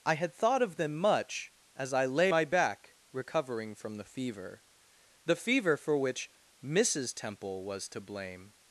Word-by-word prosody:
I 160 +2 +4
had 170 +1 -3
thought 230 +7 +4
of 180 -10 -3
them 150 -3 -1
much 205 +6 +1 0.2
as 135 0 -5
I 130 0 +4
lay 170 +8 +4
my 165 -3 +5
back 175 +3 +1 0.2
recovering 130 -5 -3
from 105 +1 -10
the 105 - -10
fever, 120 -4 -9 0.6
the 170 0 +4
fever 240 - +3
for 150 +1 +1
which 130 -2 -2 0.3
Missus 150 - +2
Temple 100 -4 -8
was 100 -1 -6
to 115 - -10
blame. 100 -1 -11
135 Hz, 165 wpm, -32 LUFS, 105-165 Hz, 0.6 s, my